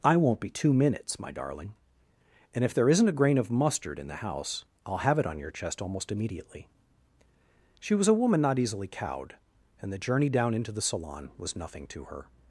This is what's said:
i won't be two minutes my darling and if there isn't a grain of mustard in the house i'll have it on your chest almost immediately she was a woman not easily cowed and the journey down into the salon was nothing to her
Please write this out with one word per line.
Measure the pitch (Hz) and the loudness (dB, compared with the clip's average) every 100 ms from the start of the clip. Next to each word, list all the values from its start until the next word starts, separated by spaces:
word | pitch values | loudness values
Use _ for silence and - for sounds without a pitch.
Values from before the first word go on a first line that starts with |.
i | 139 170 | 6 6
won't | 143 110 | 4 2
be | 101 | -4
two | - 151 | 0 4
minutes | 131 143 107 - - | 6 4 2 -6 -10
my | 71 | -8
darling | 143 67 71 95 107 _ _ _ _ _ _ _ | -8 -8 -8 -12 -14 _ _ _ _ _ _ _
and | 120 | 0
if | 123 | 2
there | - 123 | 4 4
isn't | 170 226 | 6 4
a | |
grain | 147 139 135 | 4 4 4
of | 107 | 2
mustard | 120 147 - - 71 | 2 2 0 -6 -10
in | 71 | -10
the | 73 | -8
house | 107 71 71 - - _ | -6 -6 -6 -10 -12 _
i'll | - 92 | -8 0
have | 131 151 | 2 2
it | 95 | 0
on | 78 | -4
your | 73 | -10
chest | - 87 - | -8 -8 -6
almost | 95 95 - | -6 -6 -6
immediately | 104 110 90 - - - _ _ _ _ _ _ _ _ _ _ _ | -4 -4 -6 -12 -18 -18 _ _ _ _ _ _ _ _ _ _ _
she | - | 0
was | 208 202 | 2 4
a | |
woman | 220 247 175 | 4 4 4
not | 147 131 | 4 2
easily | 117 101 98 | 0 -2 -8
cowed | - 95 67 67 - _ _ _ _ | -6 -6 -6 -10 -18 _ _ _ _
and | 98 | -8
the | 98 | -6
journey | - 131 147 | 0 2 2
down | 127 117 | 2 2
into | 113 113 | 0 -4
the | 107 | -4
salon | - 101 80 71 69 - | -4 -4 -8 -12 -12 -10
was | 87 | -10
nothing | 90 82 78 69 | -8 -10 -10 -14
to | 78 | -14
her | 69 73 - _ _ | -12 -14 -14 _ _